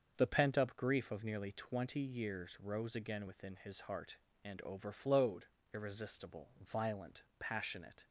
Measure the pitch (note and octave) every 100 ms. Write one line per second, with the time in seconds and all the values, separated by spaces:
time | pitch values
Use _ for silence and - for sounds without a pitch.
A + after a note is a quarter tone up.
0 | _ - B2+ - C#3+ C3+ B2+ - B2+ C3+
1 | - G#2 A2 G#2+ G2+ - - B2 B2+ D3
2 | C3+ A#2+ G#2+ F#2+ F2 - G2 G#2 A2+ A#2
3 | A2 G#2+ G2 - G2 F#2 G#2 G2 - F#2
4 | E2 - _ _ G2+ F#2+ - G2 G#2 -
5 | C3+ C#3 B2 F2 - _ _ A2 G#2 G2+
6 | G#2+ - F#2 D#2+ - - F#2+ A2 A2 G2+
7 | E2+ - - _ - A2 - G2 D2+ -
8 | -